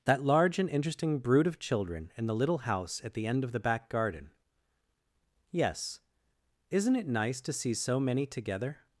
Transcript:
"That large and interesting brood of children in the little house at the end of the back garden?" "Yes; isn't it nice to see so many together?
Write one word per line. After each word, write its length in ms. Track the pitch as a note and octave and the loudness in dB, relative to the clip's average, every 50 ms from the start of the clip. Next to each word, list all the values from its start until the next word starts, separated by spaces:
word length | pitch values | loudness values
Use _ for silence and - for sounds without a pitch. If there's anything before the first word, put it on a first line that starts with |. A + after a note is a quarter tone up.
| _ | _
"That 180 | - C3+ C3 C#3+ | 2 2 4 4
large 360 | C#3 C#3+ D#3 F3 F#3 E3+ - | 4 6 6 6 4 2 0
and 100 | F#3+ F3 | -2 0
interesting 500 | C#3+ C#3+ C#3+ E3 D#3 - E3+ D#3 D3+ C#3 | 0 0 0 -2 -4 -2 -2 -2 -2 0
brood 280 | A#2+ A#2+ B2+ C#3+ D#3 | 4 6 6 6 6
of 120 | F3+ D#3+ - | 4 0 -4
children 520 | - - C3+ G#2 G2 F2 E2+ D#2+ D#2+ E2+ - | -2 0 0 0 0 -2 -4 -8 -8 -10 -8
in 80 | - A2+ | -4 -2
the 100 | A2+ A2 | -2 0
little 240 | A2 C3 D#3 F3 C#3+ | 0 0 0 0 -2
house 420 | A#2+ A#2 G#2 F#2+ F2+ E2+ - - - | -2 -2 -2 -2 -2 -6 -8 -10 -10
at 100 | A2+ - | -8 -6
the 140 | A2+ G#2+ | -6 -4
end 160 | A2 A#2+ C3+ C3 | -2 0 0 -2
of 80 | B2 | -2
the 80 | A#2 A#2 | -4 -2
back 300 | - A#2+ A2+ A2+ - _ | 0 0 -2 -2 -4 _
garden?" 420 | - A2+ A2+ G#2+ - D2 C#2+ D2 _ _ _ _ _ _ _ _ _ _ _ _ _ _ _ _ _ _ _ _ _ _ _ _ | -2 0 0 0 -2 -6 -14 -18 _ _ _ _ _ _ _ _ _ _ _ _ _ _ _ _ _ _ _ _ _ _ _ _
"Yes; 480 | - E3+ C#3+ G2 - - - - - - _ _ _ _ _ _ _ _ _ _ _ _ _ _ | -2 0 0 0 -2 -4 -10 -10 -12 -14 _ _ _ _ _ _ _ _ _ _ _ _ _ _
isn't 260 | - G3 G3 B3 B3+ | -2 0 2 2 0
it 120 | B3 G#3 | 0 0
nice 340 | C#3+ A#2+ A2 G#2+ A#2 C3 B2+ | 0 0 0 0 0 -2 -4
to 120 | - - D3 | -6 -6 -6
see 200 | - - B2 A2+ | -4 -2 -2 -2
so 260 | - - - B2 C3+ | -2 0 0 0 2
many 260 | C#3 B2+ B2 C3+ C#3 | 2 2 2 0 -2
together? 560 | C3 - B2+ G#2+ G2+ F#2+ F#2+ A#2+ C3+ D3 - _ _ _ _ | -2 -6 -8 -6 -4 -4 -4 -4 -6 -6 -10 _ _ _ _